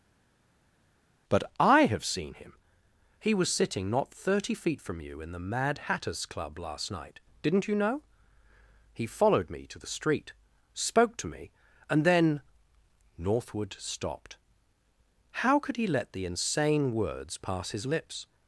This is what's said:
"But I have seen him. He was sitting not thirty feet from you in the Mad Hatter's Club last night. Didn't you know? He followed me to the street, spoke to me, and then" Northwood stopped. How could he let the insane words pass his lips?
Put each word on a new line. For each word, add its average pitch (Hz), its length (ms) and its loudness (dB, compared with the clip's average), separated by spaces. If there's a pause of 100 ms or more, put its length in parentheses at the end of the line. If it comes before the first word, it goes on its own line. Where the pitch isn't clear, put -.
(1300)
"But - 300 2
I 208 280 8
have 101 180 0
seen 78 300 -6
him. - 180 -20 (640)
He 214 160 0
was 180 180 2
sitting 101 380 0
not 123 240 -2
thirty 202 400 0
feet 147 280 -4
from 85 180 -8
you 73 220 -10
in 82 100 -10
the 87 80 -8
Mad 127 400 -2
Hatter's - 460 -4
Club 80 320 -8
last 80 340 -8
night. 78 280 -12 (220)
Didn't 175 240 2
you 208 100 -2
know? 214 260 0 (920)
He 117 140 -4
followed 139 440 4
me 69 180 -10
to - 100 -18
the - 80 -16
street, - 480 -4 (400)
spoke - 440 2
to - 100 -8
me, - 220 -12 (380)
and 147 160 4
then" 165 380 4 (760)
Northwood 104 600 -2
stopped. - 560 -8 (1000)
How 269 200 4
could 285 200 -4
he 226 100 0
let 147 240 0
the 95 140 -4
insane 147 680 2
words 71 460 -4
pass 92 320 -6
his 104 160 -6
lips? - 400 -6 (220)